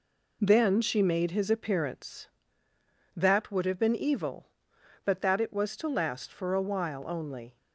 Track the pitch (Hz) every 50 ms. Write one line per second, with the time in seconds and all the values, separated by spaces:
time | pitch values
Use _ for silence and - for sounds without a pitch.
0 | _ _ _ _ _ _ _ _ 208 185 208 233 233 196 190 220 220 - - 214
1 | 196 180 165 170 170 170 170 208 196 190 220 226 - - 196 170 151 135 - _
2 | - - - - - _ _ _ _ _ _ _ _ _ _ _ _ _ _ _
3 | _ _ _ 165 160 190 190 214 - - 208 190 170 185 185 185 220 220 233 -
4 | 254 285 294 202 170 143 - - - _ _ _ _ _ _ _ - - - _
5 | _ - 226 - - 190 190 196 226 - - 202 208 202 - - - 311 277 208
6 | 165 147 123 135 - - - - 190 180 185 190 190 196 202 190 180 160 143 135
7 | - - 175 165 156 147 135 123 117 120 _ _ _ _